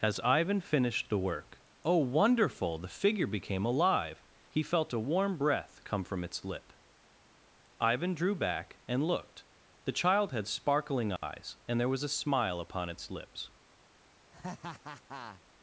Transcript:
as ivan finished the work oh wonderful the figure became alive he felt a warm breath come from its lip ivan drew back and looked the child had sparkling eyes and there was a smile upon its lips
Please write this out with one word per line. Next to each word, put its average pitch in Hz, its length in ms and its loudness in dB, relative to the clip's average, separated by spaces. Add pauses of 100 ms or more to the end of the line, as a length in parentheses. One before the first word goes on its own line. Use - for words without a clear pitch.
as 107 200 0
ivan 165 400 2
finished 123 500 2
the 104 80 2
work 90 420 -4 (240)
oh 175 120 4
wonderful 147 800 2
the 85 80 -6
figure 190 400 0
became 98 380 0
alive 123 600 0 (240)
he 156 140 0
felt 160 300 0
a 117 60 0
warm 175 380 0
breath 135 480 0
come 98 220 -2
from 90 180 -2
its - 220 -8
lip 90 260 -8 (1080)
ivan 131 320 2
drew 175 200 0
back 90 540 -2
and 127 160 2
looked 160 400 -2 (400)
the 135 80 -2
child 190 400 2
had 110 160 -2
sparkling 139 640 0
eyes - 460 -8 (100)
and 120 100 0
there 120 120 2
was 131 120 -2
a 143 60 -4
smile 117 520 0
upon 87 280 -4
its - 220 -10
lips - 400 -10 (2250)